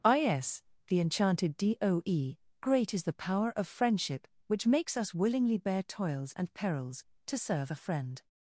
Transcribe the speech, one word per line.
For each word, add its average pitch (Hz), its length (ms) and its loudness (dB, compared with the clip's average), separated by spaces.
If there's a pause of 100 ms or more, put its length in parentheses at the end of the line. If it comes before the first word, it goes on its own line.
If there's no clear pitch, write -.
Is 220 600 2 (240)
THE 180 120 2
ENCHANTED 175 580 2
D 208 220 0
O 185 260 2
E 156 320 -2 (240)
Great 262 320 2
is 185 100 -2
the 165 80 -2
power 202 440 -2
of 196 120 -2
friendship, 202 600 -2 (200)
which 208 180 -2
makes 285 300 4
us 226 180 -2
willingly 233 440 2
bear 190 240 0
toils 143 560 -4
and 180 160 -4
perils 135 500 -4 (220)
to - 100 -4
serve 151 380 -2
a 147 40 -4
friend. 131 460 -6 (200)